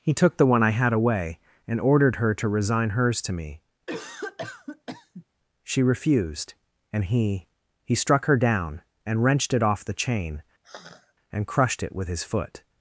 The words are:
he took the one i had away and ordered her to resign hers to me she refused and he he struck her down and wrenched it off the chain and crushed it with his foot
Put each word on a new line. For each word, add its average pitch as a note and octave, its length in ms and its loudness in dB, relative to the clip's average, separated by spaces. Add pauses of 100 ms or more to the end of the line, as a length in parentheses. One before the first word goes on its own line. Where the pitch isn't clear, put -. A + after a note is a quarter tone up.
he D3+ 140 0
took - 220 2
the C#3+ 100 6
one A#2+ 160 6
i A2 80 4
had A#2+ 220 0
away G#2+ 460 0 (280)
and A2+ 120 -2
ordered C3+ 360 4
her A2+ 180 0
to A2 140 -2
resign G#2+ 440 0
hers A#2+ 300 0
to - 120 -6
me D2+ 280 -8 (2000)
she - 180 -2
refused B2 720 0 (400)
and G#2+ 120 -2
he G2+ 420 -2 (360)
he B2 120 0
struck C#3 300 2
her D3 120 4
down F#2+ 460 0 (240)
and A2 160 0
wrenched C3+ 320 2
it A2+ 80 2
off G#2+ 200 0
the A2 120 -6
chain E2 480 -4 (880)
and G#2 160 -4
crushed - 360 0
it - 100 -8
with F#2 140 -6
his F2 160 -6
foot - 400 -6 (180)